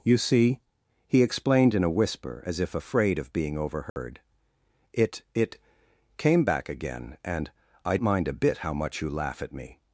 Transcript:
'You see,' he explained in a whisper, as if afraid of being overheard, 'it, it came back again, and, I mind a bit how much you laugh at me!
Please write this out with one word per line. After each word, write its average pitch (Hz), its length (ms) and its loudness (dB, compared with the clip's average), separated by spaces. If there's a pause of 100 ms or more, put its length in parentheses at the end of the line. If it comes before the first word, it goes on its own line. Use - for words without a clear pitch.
'You 120 140 6
see,' 120 420 2 (480)
he 127 160 6
explained 127 520 4
in 92 80 4
a 85 60 2
whisper, 82 560 -2
as 85 140 -4
if 90 140 -2
afraid 95 460 0
of 67 140 -10
being 76 240 -2
overheard, 69 640 -8 (720)
'it, - 280 -2 (120)
it 113 240 -2 (600)
came 165 260 4
back 85 260 -2
again, 64 540 -8
and, 82 280 -4 (320)
I 92 180 0
mind 101 280 0
a 80 40 -4
bit 71 260 -2
how 80 140 -6
much 76 280 -6
you 78 80 -4
laugh 71 340 -6
at 69 100 -12
me! 64 260 -14 (140)